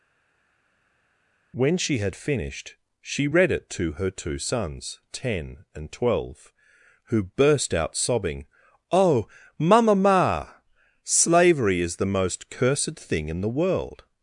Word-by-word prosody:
When 140 +9 +1
she 155 -6 -1
had 100 -3 -4
finished, 70 -1 -6 0.3
she 140 +2 -3
read 175 +4 +4
it - - -4
to 85 -4 -4
her 95 +6 -4
two 75 -7 -8
sons, 65 -4 -5
ten 65 -2 -7
and 75 0 -13
twelve, 60 +1 -3 0.6
who 110 -2 +1
burst 135 +9 +2
out - - -2
sobbing, 70 -1 -2 0.4
"Oh! 170 - +3 0.3
mamma, 215 +7 +5
ma 190 -3 +3 0.6
slavery 165 - +5
is 85 -1 -3
the 100 - -2
most 95 -2 -3
cursed 140 +5 -1
thing 75 -1 -5
in 85 +3 -6
the 105 - -2
world." 165 +10 -3
115 Hz, 125 wpm, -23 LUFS, -, 0.6 s, mamma